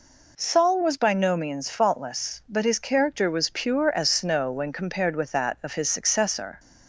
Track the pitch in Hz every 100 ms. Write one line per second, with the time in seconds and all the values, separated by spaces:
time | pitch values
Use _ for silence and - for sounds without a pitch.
0 | _ - - - - 339 349 370 339 277
1 | 220 196 190 180 151 139 139 - 214 -
2 | 135 120 - - - 214 226 226 - 269
3 | 285 - 185 160 160 - 247 262 302 -
4 | 147 - 175 156 131 131 147 143 185 190
5 | 180 156 151 139 123 - 147 - 147 -
6 | - - 214 - 98 - - -